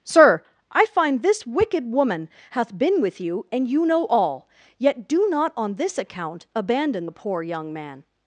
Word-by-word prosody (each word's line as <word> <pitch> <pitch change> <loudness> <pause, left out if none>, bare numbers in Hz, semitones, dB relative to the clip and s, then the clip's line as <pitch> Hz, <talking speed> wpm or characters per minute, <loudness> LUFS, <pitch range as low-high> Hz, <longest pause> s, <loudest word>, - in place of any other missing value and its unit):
sir, 315 -2 +8 0.3
I 410 - +6
find 330 - +1
this 410 +1 +1
wicked 330 - -1
woman 210 - 0 0.2
hath 230 -6 -3
been 355 - +2
with 185 -2 -2
you, 175 0 -5
and 250 +2 -1
you 305 +6 +2
know 325 0 +2
all; - - +1 0.3
yet 255 -4 0
do 375 +8 +3
not 315 -1 0
on 210 -3 -3
this 360 - -4
account 170 -1 -8
abandon 235 - -1
the 165 - -8
poor 180 0 -6
young 160 -2 -7
man. 145 -3 -12
245 Hz, 180 wpm, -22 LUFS, -, 0.3 s, sir